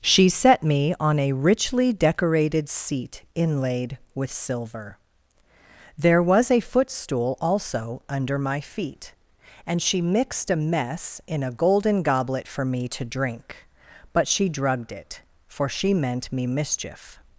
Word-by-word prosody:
She 190 -2 +8
set 255 +4 +6
me 150 +2 +1
on 150 -1 +2
a 140 -1 +1
richly 225 - +2
decorated 160 -3 +1
seat 140 -3 -3
inlaid 130 -6 -2 0.2
with 135 -1 -5
silver, 115 -7 -5 1.0
there 170 +3 +5
was 200 +8 +4
a 245 -2 +5
footstool 150 - -1
also 130 - -2
under 140 0 -3
my 140 0 -2
feet, 145 - -9 0.5
and 170 +1 -1
she 180 +2 +1
mixed 210 +8 0
a 185 - +3
mess 155 -1 -3
in 155 -3 -4
a 130 - -4
golden 195 - +2
goblet 130 -4 -1
for 140 - -5
me 125 -1 -3
to 130 +2 -6
drink; 125 -1 -7 0.5
but - - +3
she 200 - +2
drugged 135 -7 -3
it, - - -13 0.3
for 140 - -3
she 195 +8 0
meant 125 -8 -2
me 130 -1 -3
mischief. 140 +3 -4
145 Hz, 140 wpm, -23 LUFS, 130-175 Hz, 1.0 s, She